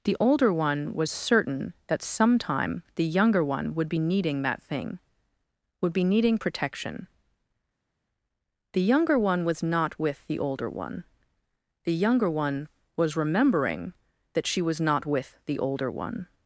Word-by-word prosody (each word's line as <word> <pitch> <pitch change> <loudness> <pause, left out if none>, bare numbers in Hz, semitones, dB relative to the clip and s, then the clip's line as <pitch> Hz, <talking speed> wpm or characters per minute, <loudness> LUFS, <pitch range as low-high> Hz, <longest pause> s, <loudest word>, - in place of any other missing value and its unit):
The 200 -1 +1
older 255 +1 +5
one 150 -3 -1
was 160 -1 0
certain 175 - +1
that 160 - -1
sometime 230 -4 +2
the 165 - +1
younger 190 +2 +4
one 140 0 -3
would 160 -1 -1
be 165 +1 -2
needing 160 -4 0
that 135 - -1
thing - - -7 0.8
would 180 -2 +1
be 185 - +2
needing 225 +4 +4
protection. - - -5 1.6
The 185 - +2
younger 280 - +4
one 180 -5 +1
was 170 -1 -1
not 165 -2 0
with 150 -2 -3
the 155 - -3
older 135 -1 -3
one. - - -9 0.8
The 170 - 0
younger 210 +4 +3
one 150 -2 -2 0.3
was 165 -1 +1
remembering 190 - +2 0.4
that - - -1
she 185 - +1
was 165 -1 -1
not 150 -2 +2
with 140 -3 -3
the 145 -2 -4
older 135 -1 -2
one. 215 - -7
165 Hz, 150 wpm, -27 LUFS, 150-205 Hz, 1.6 s, older